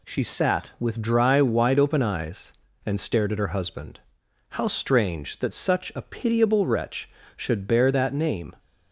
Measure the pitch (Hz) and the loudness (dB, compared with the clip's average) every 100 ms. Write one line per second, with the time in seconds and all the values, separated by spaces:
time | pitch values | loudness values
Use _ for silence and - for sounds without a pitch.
0 | - - 120 - 147 92 - - 120 110 | -6 -4 -2 0 0 0 -4 -4 -4 -2
1 | 110 117 123 139 135 113 120 135 143 151 | 0 4 4 4 4 4 4 4 2 2
2 | 113 90 80 90 - _ _ _ - 101 | 0 -2 -6 -10 -18 _ _ _ -4 -4
3 | - 117 104 104 98 98 90 - 78 - | 0 0 2 0 -2 -2 -4 -8 -14 -16
4 | _ _ _ _ _ - 226 - - 127 | _ _ _ _ _ -4 -2 -4 2 2
5 | 101 82 73 - 113 - - 185 - 127 | 2 -2 -8 -4 -4 -2 0 0 -2 -12
6 | - - 233 226 214 214 160 104 - - | -12 -6 -2 2 2 2 2 0 -2 -10
7 | - - - - - 113 98 117 131 131 | -14 -20 -20 -12 -2 -2 2 2 4 2
8 | 127 143 160 95 73 - _ _ _ | 0 0 -2 -2 -8 -14 _ _ _